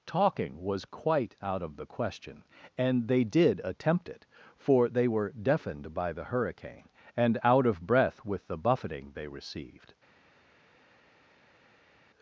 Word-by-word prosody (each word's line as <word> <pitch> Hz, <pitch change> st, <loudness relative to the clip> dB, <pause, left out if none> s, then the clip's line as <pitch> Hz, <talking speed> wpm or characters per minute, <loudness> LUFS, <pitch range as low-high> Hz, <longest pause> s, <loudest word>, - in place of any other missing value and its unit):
Talking 80 Hz, -, 0 dB
was 100 Hz, 0 st, -4 dB
quite 155 Hz, -8 st, -1 dB
out 95 Hz, -1 st, -3 dB
of 80 Hz, -4 st, -9 dB
the -, -, -11 dB
question, -, -, -8 dB, 0.3 s
and 125 Hz, -2 st, +1 dB
they 125 Hz, -1 st, +4 dB
did 160 Hz, +10 st, +4 dB
attempt 160 Hz, +3 st, -1 dB
it, -, -, -16 dB, 0.3 s
for 125 Hz, -4 st, +4 dB
they 125 Hz, 0 st, +2 dB
were 110 Hz, -4 st, -1 dB
deafened 100 Hz, -, -2 dB
by 85 Hz, 0 st, -3 dB
the -, -, -10 dB
hurricane, -, -, -5 dB, 0.3 s
and 120 Hz, -1 st, +3 dB
out 125 Hz, +1 st, +6 dB
of 105 Hz, -8 st, +1 dB
breath 85 Hz, -, +2 dB
with -, -, -6 dB
the -, -, -6 dB
buffeting 70 Hz, +1 st, -1 dB
they 75 Hz, -, -9 dB
received. 70 Hz, -3 st, -13 dB
110 Hz, 140 wpm, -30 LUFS, 85-125 Hz, 0.3 s, out